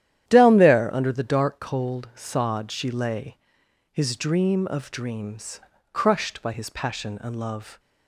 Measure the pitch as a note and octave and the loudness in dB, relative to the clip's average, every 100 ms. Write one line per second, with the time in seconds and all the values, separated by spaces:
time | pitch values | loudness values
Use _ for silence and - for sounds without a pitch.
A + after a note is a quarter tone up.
0 | _ _ _ A#3+ A#3+ G#3+ F3 A#2 A2+ C3 | _ _ _ 8 8 10 8 6 2 -2
1 | C3 B2 A#2+ C#3 C#3 - - C3+ B2+ B2+ | -2 -4 -2 0 0 -4 -8 -6 -4 -8
2 | B2 - - C#3 A#2 A2 G#2+ - B2+ A#2+ | -12 -18 -6 -4 -2 -4 -6 -8 -6 -4
3 | A#2+ A2 C3 - _ _ _ _ _ - | -4 -6 -10 -20 _ _ _ _ _ -4
4 | C3+ A#2 D3+ F3 F#3 F#3+ F#3 D3 - - | -4 -4 -2 0 0 0 -2 -6 -8 -10
5 | A#2+ A2+ G#2 A2 - - _ _ _ - | -8 -8 -10 -12 -16 -18 _ _ _ -2
6 | G#3+ G#3 - - A#2 A2+ A2 - B2+ - | 0 0 -4 -8 -10 -10 -12 -8 -8 -8
7 | G#2+ G#2 A#2+ A#2 A2+ G#2+ G#2 - _ _ | -10 -10 -10 -8 -8 -8 -14 -20 _ _